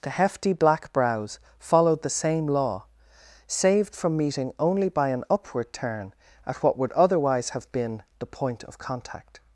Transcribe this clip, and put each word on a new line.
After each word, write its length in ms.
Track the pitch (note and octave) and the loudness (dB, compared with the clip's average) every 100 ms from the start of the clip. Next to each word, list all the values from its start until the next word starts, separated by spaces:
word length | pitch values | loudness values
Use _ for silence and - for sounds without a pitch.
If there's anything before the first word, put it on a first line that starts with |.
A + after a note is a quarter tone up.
The 60 | C#3 | -8
hefty 440 | D3+ F#3+ - G3 | 0 0 0 -2
black 380 | F3+ D#3 D#3 - | 4 4 4 -2
brows 460 | C3+ B2 A2+ G#2 - - _ | 0 0 0 -6 -12 -20 _
followed 420 | - E3 E3+ D#3 | 2 4 4 2
the 80 | C#3+ | -2
same 380 | - D#3+ D#3+ D3+ | -2 -2 0 0
law, 380 | C#3+ C3 F#2+ - _ _ _ - - | 0 0 -4 -10 _ _ _ -20 -20
saved 500 | _ - F#3+ G3+ G3+ | _ 0 2 2 0
from 220 | - F3 D#3 | -2 -2 0
meeting 360 | D3 C#3 B2+ - | 0 -2 -6 -2
only 320 | E3 G3 F#3+ | 0 2 0
by 200 | D3+ C#3 | 0 0
an 140 | B2+ - | 0 0
upward 420 | G3+ - B2 A#2 | -2 -2 -6 -6
turn 400 | - B2 A2 G2 _ _ _ - | -6 -6 -6 -10 _ _ _ -10
at 160 | C3+ | 0
what 140 | D3 - | 0 2
would 140 | C3 | -2
otherwise 560 | - F3+ F3+ C#3+ B2+ - | 4 4 4 2 0 -2
have 220 | B2 - | -8 -6
been 300 | B2+ A#2 A2 _ _ | -6 -4 -8 _ _
the 80 | |
point 380 | A#2+ - C3+ A#2 | -14 -6 -6 -6
of 160 | - - | -14 -16
contact. 640 | - B2+ - - _ - _ | -10 -10 -10 -16 _ -20 _